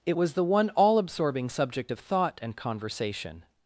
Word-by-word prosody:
It 170 -1 -1
was 175 -2 +1
the 180 +1 +1
one 210 +3 +3
all 210 +2 +6
absorbing 145 -9 -1
subject 130 -1 -3
of 120 - -5
thought 185 - -1
and 115 -1 -8
conversation. 105 -7 -7
145 Hz, 180 wpm, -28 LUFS, 115-185 Hz, -, all